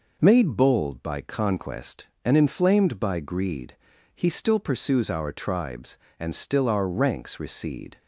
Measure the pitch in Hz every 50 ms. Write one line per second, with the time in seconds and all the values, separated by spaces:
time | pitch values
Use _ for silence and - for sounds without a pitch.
0 | _ _ _ _ 151 185 233 247 226 160 107 90 131 139 131 101 78 71 69 67
1 | _ 78 73 71 69 - - - 107 101 95 87 - - 60 57 - - - -
2 | - _ _ _ _ 117 135 156 151 139 - - 180 185 202 208 202 165 117 95
3 | 113 98 92 85 73 69 87 92 98 95 80 67 62 - - _ _ _ _ _
4 | _ _ _ - - 175 - - - 226 220 208 _ - 131 - - - 135 127
5 | 107 - 90 80 78 76 71 - - - 92 90 80 67 62 62 - - - _
6 | _ _ _ _ 82 85 80 - - - - 139 131 120 107 101 98 92 87 104
7 | 135 139 95 65 - - - - 76 69 - - - 80 67 58 50 - - _
8 | _